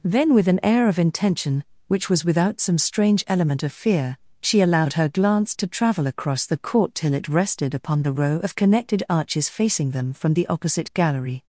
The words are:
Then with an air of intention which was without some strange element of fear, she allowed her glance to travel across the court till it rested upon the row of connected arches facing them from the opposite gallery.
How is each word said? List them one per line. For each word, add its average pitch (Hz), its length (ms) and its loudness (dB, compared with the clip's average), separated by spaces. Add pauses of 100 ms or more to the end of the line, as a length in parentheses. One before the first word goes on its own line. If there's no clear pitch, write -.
Then 262 300 2
with 202 140 4
an 185 160 4
air 233 240 4
of 180 100 2
intention 165 640 0 (240)
which 190 220 -2
was 170 160 0
without 175 340 0
some 175 180 0
strange 208 500 2
element 160 360 0
of 147 80 -4
fear, 139 460 -2 (240)
she 208 200 2
allowed 165 320 2
her 160 160 0
glance 208 460 0
to 190 120 -6
travel 190 400 -2
across 135 380 -4
the 156 120 -2
court - 380 0
till 151 180 0
it 139 160 -4
rested 151 460 -2
upon 147 260 -2
the 143 100 0
row 147 320 0
of 202 120 -6
connected 208 540 2
arches 156 400 -2
facing 185 420 -2
them 127 220 -4
from 160 200 0
the 170 140 0
opposite 160 460 -4
gallery. 131 500 -2 (160)